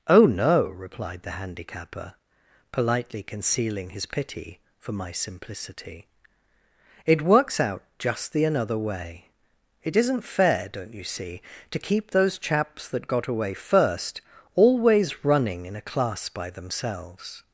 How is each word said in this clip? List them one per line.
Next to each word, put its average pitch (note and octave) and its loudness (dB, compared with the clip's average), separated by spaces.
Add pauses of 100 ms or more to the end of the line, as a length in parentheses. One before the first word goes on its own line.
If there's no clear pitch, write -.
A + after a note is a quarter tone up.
'Oh, G#3 10
no,' B2 4
replied F2+ -10
the F#2 -10
handicapper, F2+ -10 (560)
politely A#2 -2
concealing G#2 -4
his G2 -8
pity - -8 (180)
for - -10
my F#2 -6
simplicity; - -12 (960)
'it D#3+ 6
works G#3 4
out G#2+ 0 (160)
just - -4
the D3+ 2
another A#2+ 0
way. F2+ -8 (540)
It D#3+ -6
isn't A#3+ 2
fair, G#2 0
don't G2 -12
you G2+ -14
see, F2+ -10 (300)
to D#3 -4
keep G#3+ -2
those F#3+ 2
chaps - -4
that A#2+ -6
got B2 0
away A2 -2
first - 2 (340)
always A3 6
running A2+ 2
in G2 -10
a G#2+ -10
class A#2 -2
by F2+ -6
themselves. F2+ -8 (100)